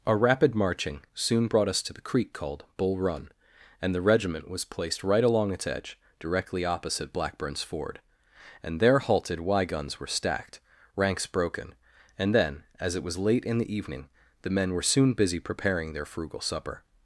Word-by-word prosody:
Our 110 - +5
rapid 130 +3 +5
marching 90 -8 -1
soon 115 0 +2
brought 105 -2 +4
us 95 - +1
to - - -6
the - - -18
creek - - -1
called - - -8
Bull 95 0 0
Run, 90 -7 -3 0.5
and 95 +2 0
the 90 - -1
regiment 95 -7 +3
was - - -4
placed - - -4
right 100 +4 +4
along 110 -4 +4
its 90 - -5
edge, - - -6 0.2
directly 90 +1 -2
opposite 85 -1 -2
Blackburn's - - -4
Ford, - - -7 0.6
and 80 0 -6
there 125 +4 +8
halted; 90 -10 0
y 100 +2 +2
guns 75 -5 -5
were - - -10
stacked, - - -2 0.4
ranks 100 -1 +1
broken, 85 -3 -3 0.4
and 100 +2 +1
then, 75 +1 +3 0.2
as 90 0 -2
it 90 - -4
was 90 0 -5
late 110 +5 +2
in 115 0 0
the 110 -3 -2
evening, 105 -2 -7 0.3
the - - -5
men 95 -1 +1
were 90 - -1
soon 135 +8 +6
busy 95 -6 +2
preparing 85 -4 -2
their 75 - -6
frugal 80 +1 -9
supper. - - -5
95 Hz, 185 wpm, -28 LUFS, 85-105 Hz, 0.6 s, there